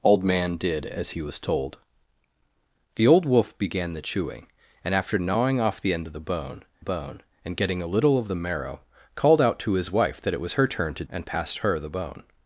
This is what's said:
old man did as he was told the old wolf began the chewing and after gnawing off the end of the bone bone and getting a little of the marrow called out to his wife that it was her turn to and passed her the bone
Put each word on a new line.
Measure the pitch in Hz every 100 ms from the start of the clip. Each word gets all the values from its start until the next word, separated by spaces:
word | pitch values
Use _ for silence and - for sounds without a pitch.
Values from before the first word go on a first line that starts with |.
old | - 101
man | 92 92 90 85
did | 92 78 73
as | 87 87
he | 85
was | 76 -
told | - 78 67 - _ _ _ _ _ _ _ _ _ _ _
the | -
old | 113 170
wolf | 156 123 - _
began | 92 95 87
the | 80
chewing | - 101 76 60 - _ _ _
and | 92
after | 95 - 98
gnawing | 90 104 127 135
off | 110 -
the | 98
end | 85 82
of |
the | 80
bone | 78 87 69 - - _
bone | - 87 71 - _ _ 87
and | 87
getting | 95 90
a | 85
little | 101 147 131
of | 107
the | 90
marrow | 87 82 67 - _ _ _ -
called | 147 156
out | 123 -
to | -
his | 95 82
wife | 98 95 -
that | 98
it | 82
was | 87
her | - 135
turn | - 80
to | 76 82
and | 92 -
passed | 80 85 -
her | 107 82
the | 76
bone | 90 80 - - _